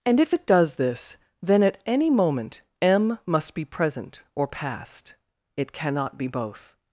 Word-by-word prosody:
And 245 Hz, +2 st, +5 dB
if 320 Hz, +3 st, +3 dB
it 350 Hz, -, 0 dB
does 170 Hz, -8 st, +5 dB
this, 125 Hz, -2 st, -3 dB, 0.3 s
then 200 Hz, +2 st, +5 dB
at 195 Hz, 0 st, +2 dB
any 270 Hz, +8 st, +2 dB
moment 160 Hz, -, +1 dB, 0.2 s
M 205 Hz, +5 st, +4 dB
must 155 Hz, -2 st, -1 dB
be 160 Hz, -, -5 dB
present 160 Hz, -2 st, -4 dB
or 145 Hz, 0 st, 0 dB
past. -, -, -9 dB, 0.4 s
It 140 Hz, -1 st, -4 dB
cannot 145 Hz, -2 st, -3 dB
be 130 Hz, -, -4 dB
both. 115 Hz, -5 st, -8 dB
165 Hz, 165 wpm, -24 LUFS, 140-205 Hz, 0.4 s, And